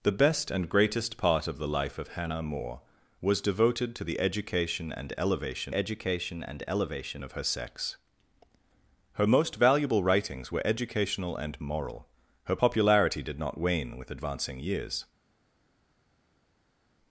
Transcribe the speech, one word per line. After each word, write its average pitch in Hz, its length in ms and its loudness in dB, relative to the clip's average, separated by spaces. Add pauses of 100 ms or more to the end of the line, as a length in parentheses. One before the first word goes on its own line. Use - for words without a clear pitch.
The 104 80 4
best 143 380 2
and 85 180 -2
greatest 107 500 2
part 82 300 2
of 71 120 -6
the 76 80 -4
life 71 320 -2
of 76 100 -8
Hannah 82 320 -6
More 64 400 -6 (400)
was 101 180 2
devoted 117 560 2
to - 80 -8
the 82 160 -2
education 87 720 -2
and 69 240 -8
elevation 73 600 -2
education 92 680 -2
and - 240 -8
elevation 73 580 -4
of 67 100 -10
her 69 100 -6
sex. - 540 -6 (1200)
Her 104 120 4
most 131 300 4
valuable 123 460 4
writings 90 500 0
were 85 100 0
educational 104 760 -2
and 73 220 -6
moral. 71 480 -4 (380)
Her 92 120 0
popularity 104 680 4
did 69 160 -6
not 76 220 -4
wane 78 360 0
with 64 140 -12
advancing 71 480 -6
years. 71 480 -4 (2000)